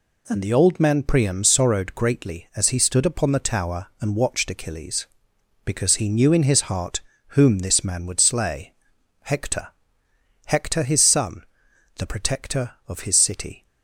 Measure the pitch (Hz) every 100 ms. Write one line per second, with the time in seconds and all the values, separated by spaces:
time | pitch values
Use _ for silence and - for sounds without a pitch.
0 | _ _ - 101 98 120 180 - 156 147
1 | 139 139 104 92 98 - 127 101 92 -
2 | 117 123 98 82 - - - 127 - 127
3 | 165 - 143 139 - 110 87 87 95 _
4 | 110 104 123 - - 95 - 80 73 -
5 | - _ _ _ _ _ - 95 95 -
6 | 107 107 139 170 139 135 - 95 87 -
7 | - _ _ - 143 98 92 - 98 90
8 | 87 90 - 120 101 71 - _ _ _
9 | _ _ - 147 - - - _ _ _
10 | _ _ _ _ - 151 - 170 135 156
11 | - 151 104 - _ _ _ _ _ -
12 | 87 101 - 135 - 139 120 _ - 92
13 | 104 - - 101 - - _ _